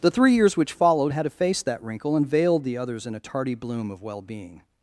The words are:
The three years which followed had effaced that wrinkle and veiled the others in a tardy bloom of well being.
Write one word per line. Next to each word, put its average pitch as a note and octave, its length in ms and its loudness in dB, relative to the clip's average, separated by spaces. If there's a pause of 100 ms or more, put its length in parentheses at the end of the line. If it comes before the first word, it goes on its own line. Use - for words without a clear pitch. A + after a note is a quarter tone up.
The E3+ 80 4
three B3+ 240 6
years G#3+ 240 4
which D#3+ 160 0
followed D#3 380 2
had D3 160 -2
effaced F3+ 400 -2
that A#2 180 -4
wrinkle A2+ 320 -4
and D3 100 4
veiled D#3 380 2
the B2 140 -4
others B2 280 -8
in A2+ 100 -8
a G#2+ 40 -10
tardy C3 360 -6
bloom A#2 360 -6
of F#2 100 -14
well G#2 200 -10
being. G2 400 -14 (220)